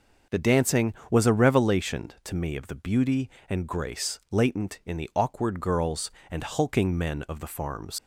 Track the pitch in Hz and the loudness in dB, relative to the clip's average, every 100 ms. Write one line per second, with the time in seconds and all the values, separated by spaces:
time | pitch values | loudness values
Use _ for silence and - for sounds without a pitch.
0 | _ _ _ 98 113 131 131 123 113 - | _ _ _ 0 4 4 4 2 0 -4
1 | - 117 113 107 127 135 110 98 - 67 | 2 4 4 6 6 6 4 2 0 -6
2 | 50 - - 90 85 69 - 71 85 113 | -8 -14 -8 -4 -4 -6 -8 -12 -2 0
3 | 131 131 127 - - 92 85 87 65 - | 2 0 -4 -12 -6 -6 -4 -4 -6 -6
4 | - - _ 98 123 101 101 - - 82 | -8 -8 _ 2 2 0 -6 -8 -8 -6
5 | 78 - 117 - 117 92 92 87 82 78 | -2 0 -2 -2 -4 -2 0 0 0 -2
6 | - - - 82 - - 151 - 95 87 | -8 -12 -10 -8 -4 -2 0 2 2 0
7 | 82 73 - 76 - - 73 58 53 - | -2 -4 -8 -10 -10 -8 -8 -8 -10 -12